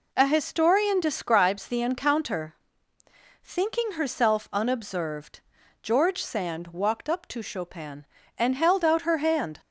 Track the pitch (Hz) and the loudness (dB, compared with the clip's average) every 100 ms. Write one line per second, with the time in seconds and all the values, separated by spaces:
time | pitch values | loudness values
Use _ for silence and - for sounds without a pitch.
0 | _ - 277 302 - - 320 392 415 392 | _ 2 4 4 0 2 4 4 2 2
1 | 320 - - 220 185 202 - 240 240 247 | 0 -4 2 4 4 0 -4 -2 -2 0
2 | 285 302 311 180 156 _ _ _ _ _ | 0 0 -2 -6 -6 _ _ _ _ _
3 | _ _ - _ - - 415 466 466 330 | _ _ -20 _ -8 -4 -2 -2 -4 -2
4 | 285 - 226 214 - 196 233 247 208 185 | -4 2 2 2 -2 -2 -2 -2 -4 -4
5 | 160 151 - - _ _ _ _ - 240 | -4 -6 -10 -20 _ _ _ _ 0 2
6 | 349 359 - 214 175 165 170 170 202 226 | 2 0 -6 -4 -4 -6 -8 -2 -2 -2
7 | - 349 - 240 214 196 175 175 151 143 | -4 -4 -4 -10 -8 -8 -8 -8 -10 -10
8 | - _ _ - 240 262 330 381 330 320 | -16 _ _ -4 -2 2 2 4 2 2
9 | 330 320 320 320 170 151 _ | 0 0 2 0 -2 -8 _